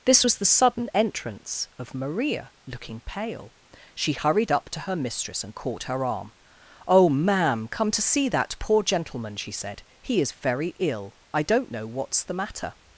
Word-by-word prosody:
This 255 -1 +9
was 245 -2 +5
the 200 - -5
sudden 240 +3 +7
entrance 190 - -2
of 125 -1 -12
Maria, 150 - -4 0.2
looking 120 -3 -12
pale. 220 - -9 0.4
She 150 - -1
hurried 155 - +1
up - - 0
to - - -6
her 190 -1 -5
mistress 125 -9 -3
and - - -14
caught - - -7
her 130 +1 -4
arm. 125 - -5 0.6
"Oh, 185 -1 +7
ma'am, 150 - +1
come 215 - -2
to 215 - +2
see 275 +4 +5
that - - -1
poor 215 0 +2
gentleman," 155 - -3
she 100 - -7
said. - - -7 0.2
"He - - 0
is - - 0
very 150 +8 -3
ill 110 - -4 0.2
I 150 - +1
don't 230 - 0
know 110 -2 -8
what's 125 +5 0
the 180 - -8
matter." 195 +3 -7
170 Hz, 180 wpm, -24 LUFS, -, 0.6 s, This